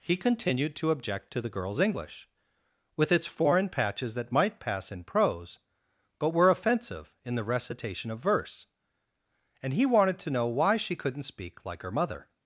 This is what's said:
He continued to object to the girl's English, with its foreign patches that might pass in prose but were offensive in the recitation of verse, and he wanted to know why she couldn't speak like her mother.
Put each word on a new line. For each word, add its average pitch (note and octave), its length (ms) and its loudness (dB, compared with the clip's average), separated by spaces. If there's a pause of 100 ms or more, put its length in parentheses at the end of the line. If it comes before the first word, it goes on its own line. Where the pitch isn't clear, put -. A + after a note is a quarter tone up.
He F3+ 160 0
continued D#3 600 0
to D#3+ 120 0
object A#2+ 420 -4
to B2 100 -2
the A2+ 80 -4
girl's G2+ 300 -4
English, D#3+ 480 -2 (680)
with D3+ 160 2
its F3 160 2
foreign F#3 420 2
patches A2+ 460 -2
that A#2 160 -6
might F3 280 2
pass G2 320 -4
in F2+ 120 -8
prose G2 560 -2 (580)
but D#3+ 160 0
were E3+ 160 6
offensive F#3 760 -2
in A#2+ 120 -4
the A#2 80 -2
recitation A#2 680 -4
of A2+ 80 -6
verse, E3 460 0 (960)
and C3 120 -2
he G#3+ 120 2
wanted G3 340 6
to - 120 -4
know A#2+ 160 2
why D3+ 280 2
she G3+ 200 -4
couldn't C#3 280 -4
speak - 420 -12
like F2 180 -8
her F#2 80 -6
mother. A2+ 380 -4 (160)